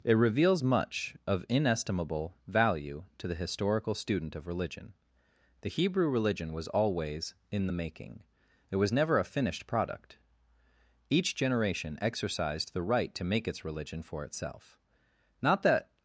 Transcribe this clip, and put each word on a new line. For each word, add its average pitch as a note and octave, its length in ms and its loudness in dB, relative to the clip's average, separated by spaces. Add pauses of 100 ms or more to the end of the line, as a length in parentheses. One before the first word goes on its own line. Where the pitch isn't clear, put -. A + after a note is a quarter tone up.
It A2+ 140 6
reveals C3+ 460 4
much - 520 0 (120)
of G2 200 0
inestimable F2+ 840 0 (140)
value F2 560 2 (160)
to - 80 -6
the E2+ 80 -2
historical G#2 580 -2
student E2 420 -2
of D#2 120 -10
religion. F2 460 -6 (680)
The - 80 -4
Hebrew F3+ 400 0
religion G#2 440 0
was E2 140 -6
always E2+ 680 0 (160)
"in G2 160 -2
the F#2 60 -2
making"; - 520 -8 (460)
it G2 60 -4
was G2+ 180 4
never D3+ 240 2
a F#2 80 2
finished A#2+ 400 -2
product. - 540 -4 (920)
Each E3+ 260 2
generation A2 680 0
exercised F2+ 720 -2
the F#2 80 0
right G2+ 340 0
to - 80 -6
make G#2 240 0
its E2+ 160 -6
religion D#2 380 -6
for D2+ 240 -8
itself. - 520 -10 (640)
Not F3 220 2
that D3 260 2 (140)